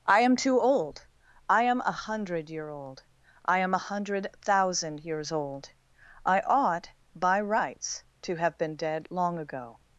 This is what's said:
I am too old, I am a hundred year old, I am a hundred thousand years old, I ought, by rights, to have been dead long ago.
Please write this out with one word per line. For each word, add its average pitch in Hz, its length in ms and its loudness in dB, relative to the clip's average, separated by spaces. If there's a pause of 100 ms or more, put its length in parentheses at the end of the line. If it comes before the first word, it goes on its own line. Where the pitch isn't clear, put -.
I 202 140 6
am 254 140 6
too 254 240 2
old, 214 460 2 (420)
I 208 160 4
am 247 180 2
a - 100 0
hundred 180 580 -6
year 156 200 -8
old, 139 340 -12 (420)
I 185 140 4
am 185 140 2
a 185 40 2
hundred 202 520 -4 (140)
thousand 180 600 0
years 156 300 -6
old, 139 400 -6 (520)
I 185 160 4
ought, 214 500 2 (240)
by 185 280 2
rights, 208 640 -4 (180)
to 180 140 -4
have 165 200 0
been 156 200 -2
dead 156 340 -4
long 175 280 -2
ago. 127 420 -12 (180)